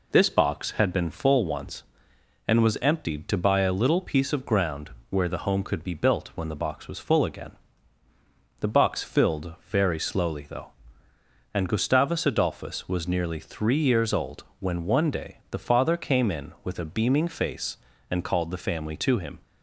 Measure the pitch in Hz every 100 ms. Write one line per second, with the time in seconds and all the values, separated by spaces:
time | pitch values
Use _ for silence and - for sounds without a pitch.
0 | _ - - - 76 73 - - 98 87
1 | 85 - 135 139 87 73 - - _ _
2 | _ _ _ _ - 117 113 - - -
3 | - 76 - 95 95 98 95 92 123 175
4 | 185 135 135 139 - 104 82 71 76 -
5 | - 95 90 87 - 98 98 90 92 85
6 | 127 95 - - 82 78 80 80 - -
7 | - 160 95 - 80 - _ _ _ _
8 | _ _ _ _ _ _ 107 135 113 -
9 | - 147 107 78 82 85 - 98 95 82
10 | - 98 85 76 71 - - _ - -
11 | _ _ _ _ _ - 95 104 - 131
12 | 143 165 147 107 87 - 82 - - 90
13 | 82 90 85 80 - - 107 143 147 117
14 | 113 90 69 73 - _ 92 87 85 123
15 | 165 98 - - _ - - 123 135 170
16 | - 127 117 78 71 - - - 80 110
17 | 117 139 170 - 80 - - - _ _
18 | _ 90 - 90 82 87 - 85 78 78
19 | - 117 78 71 _ _